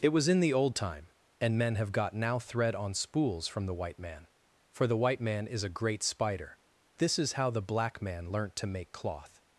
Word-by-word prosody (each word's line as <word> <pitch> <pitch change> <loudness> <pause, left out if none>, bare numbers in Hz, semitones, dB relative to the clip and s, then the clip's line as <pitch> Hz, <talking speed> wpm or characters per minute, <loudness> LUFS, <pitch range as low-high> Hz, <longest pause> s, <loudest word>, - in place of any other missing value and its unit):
It 145 - +7
was 160 -1 +4
in 180 +1 +7
the 165 -5 +5
old 130 -2 +3
time, 80 -7 -3 0.3
and 115 -1 +3
men 115 -1 +2
have 105 -1 -1
got 105 -2 0
now 115 +3 +1
thread 120 -1 0
on 100 0 -4
spools 120 - +1
from 105 -3 -4
the 90 - -3
white 90 -1 -6
man, 85 -1 -12 0.4
for 130 - +2
the 115 -1 +2
white 125 +2 +3
man 105 -2 -1
is 110 -2 -3
a 100 - -3
great 110 +3 -2
spider; 100 -4 -1 0.4
this 170 +1 +3
is 145 -7 +2
how 130 -2 +1
the 115 -2 -1
black 115 +2 -2
man 90 -2 -6
learnt 105 -2 -3
to 110 - -3
make 95 -3 -7
cloth. - - -8
110 Hz, 225 wpm, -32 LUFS, 95-125 Hz, 0.4 s, It